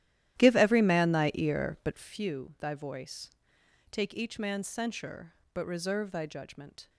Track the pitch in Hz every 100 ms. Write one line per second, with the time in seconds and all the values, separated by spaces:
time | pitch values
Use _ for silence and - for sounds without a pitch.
0 | _ _ _ - 247 233 208 233 208 170
1 | 170 160 151 - 156 - 135 - 151 -
2 | - - 202 139 135 151 147 143 147 135
3 | 135 - - _ _ _ _ _ _ -
4 | 202 - 226 - 202 202 196 - 233 -
5 | - - 165 _ _ 180 165 175 185 202
6 | 208 180 156 147 - - 143 - -